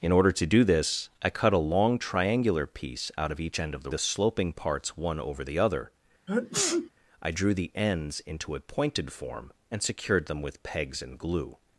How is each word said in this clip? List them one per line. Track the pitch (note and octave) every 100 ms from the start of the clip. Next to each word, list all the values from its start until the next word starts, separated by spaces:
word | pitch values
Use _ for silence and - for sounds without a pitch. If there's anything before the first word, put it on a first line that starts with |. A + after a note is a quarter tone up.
In | E2+
order | F2+ F#2+
to | F2+ E2
do | A2
this, | G#2+ D#2+ D2+ - - _
I | F#2
cut | - A2
a | F#2+ D#2
long | F2+ A2+ A#2+
triangular | - F#2+ F#2+ A#2+ A#2 D#2+
piece | C#2+ - C2 A#1+ - -
out | D#2
of | D2+
each | E2 -
end | D#2
of | C#2+
the | C2+
the | D2+
sloping | - - G#2 - F2+
parts | - E2 C#2+ - -
one | E2+ D#2
over | C#2+ C#2+
the | C#2+ D#2
other, | G#2+ D2 A1 _ _ _ - A3 B3 - F4+ E4 - _ _ _
I | E2
drew | E2 G2+
the | F#2 F2
ends | - G#2 F2+ D2+ -
into | - D#2+ -
a | C#2+
pointed | - - D3 - C#2+
form | - B1+ A1+ B1 - _
and | G#2+
secured | - - - F#2+
them | D#2+ D2+
with | D2 -
pegs | - E2+ C#2+ C2
and | C2 B1+
glue. | E2 E2+ A#1+ - _